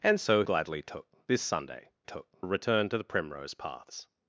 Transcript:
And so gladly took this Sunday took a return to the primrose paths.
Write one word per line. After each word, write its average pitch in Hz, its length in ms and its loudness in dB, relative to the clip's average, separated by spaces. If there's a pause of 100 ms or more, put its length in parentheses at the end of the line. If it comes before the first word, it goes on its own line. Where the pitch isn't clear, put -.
And 214 160 4
so 107 240 6
gladly 80 400 0
took - 260 -12 (200)
this 127 160 2
Sunday 69 460 -6 (120)
took - 260 -14 (120)
a 92 60 -6
return 104 440 2
to 117 80 -2
the 104 60 -4
primrose 71 500 -4
paths. - 560 -12 (180)